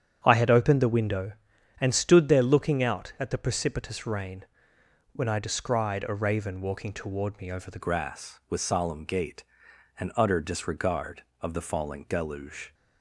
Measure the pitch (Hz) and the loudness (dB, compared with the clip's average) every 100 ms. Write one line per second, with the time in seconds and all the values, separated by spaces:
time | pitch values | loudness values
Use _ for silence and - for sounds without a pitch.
0 | _ _ - 117 117 120 135 139 123 117 | _ _ 4 4 6 6 6 4 4 2
1 | 107 98 98 - _ _ _ - 127 - | 0 -4 -6 -12 _ _ _ -2 0 0
2 | - 175 143 143 127 143 - 139 123 92 | 8 8 8 4 6 4 4 0 0 -2
3 | - - 131 131 131 - 147 123 - 110 | -8 -10 -6 -2 -2 -2 -2 -4 -10 -10
4 | 120 104 95 95 - _ _ _ _ _ | -6 -6 -6 -12 -16 _ _ _ _ _
5 | _ - 117 107 - - - 117 107 98 | _ -4 -2 -2 -2 -6 0 0 0 -4
6 | - 101 104 107 101 92 95 98 107 - | -4 -2 0 0 -2 -6 -6 -4 -8 -8
7 | 104 98 101 - 90 92 - 92 - 85 | -6 -4 -4 -6 -10 -8 -10 -8 -2 -2
8 | 71 - - - _ 87 - 92 85 78 | -2 -8 -18 -18 _ -4 0 0 -2 -6
9 | 80 95 85 - _ _ - - _ - | -4 -4 -4 -8 _ _ -20 -20 _ -8
10 | 90 - 110 87 78 87 - 78 92 80 | -4 2 2 2 0 -6 -6 -2 -2 -2
11 | 76 73 _ _ 87 82 - 80 73 71 | -6 -14 _ _ -6 -6 -4 -4 -4 -8
12 | 71 87 78 71 69 - - _ _ _ | -4 -4 -4 -8 -12 -14 -18 _ _ _